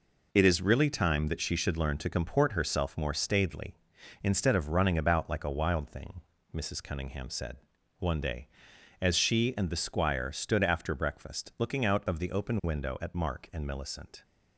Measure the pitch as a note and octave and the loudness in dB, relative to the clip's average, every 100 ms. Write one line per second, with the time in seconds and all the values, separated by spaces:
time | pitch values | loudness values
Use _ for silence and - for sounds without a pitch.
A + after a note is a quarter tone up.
0 | _ _ _ G#2 F#2+ F2+ F#2 B2 D3 - | _ _ _ 6 6 6 4 4 2 2
1 | F2 D2+ D2+ D#2+ - E2+ - E2 D#2 D2 | 2 2 0 -2 -2 0 0 0 0 0
2 | F2+ F2 E2 - C#3+ F2 D2 D#2 C#2 - | -2 -2 0 2 2 0 -2 -2 -2 -2
3 | D2+ D2 - G2+ F#2 D#2+ - - _ _ | -2 -2 0 0 0 -4 -12 -14 _ _
4 | - - G2+ G2 C3+ G#2 D2 E2+ F#2+ E2 | -20 -4 0 2 4 2 2 2 4 4
5 | D#2 E2 - E2 D2+ C#2+ D#2+ E2 C#2+ - | 4 2 0 -4 -2 0 0 0 -2 -10
6 | C#2 - _ _ _ D#2+ - D#2+ - C#2+ | -12 -14 _ _ _ -8 -6 -10 -8 -8
7 | C2+ C2+ B1+ - A#1+ B1 _ _ _ _ | -8 -8 -8 -8 -8 -10 _ _ _ _
8 | F2+ D#2+ C#2 B1 - - - - - _ | -2 0 -2 -6 -12 -20 -20 -20 -20 _
9 | F#2 F2+ - A2+ A#2+ G#2 F2+ E2+ - - | 2 2 2 2 2 0 -2 -2 -4 0
10 | D#2 C2+ C2 - - G#2+ F#2 E2+ - C#2+ | 0 0 -4 -6 0 2 4 2 0 -2
11 | D2+ - - - - - A#2 C#3 A2 G2+ | -2 -4 -12 -12 -12 -6 -2 0 2 2
12 | - E2 F2+ G2 G#2 A2+ E2+ D2+ C2+ - | 2 -2 -2 -2 -2 -2 0 0 -2 -4
13 | E2+ F2 D#2 C2+ - E2 C#2+ C#2 C#2 - | -4 -2 -2 -2 -8 -6 -4 -4 -8 -12
14 | - - _ _ _ | -14 -18 _ _ _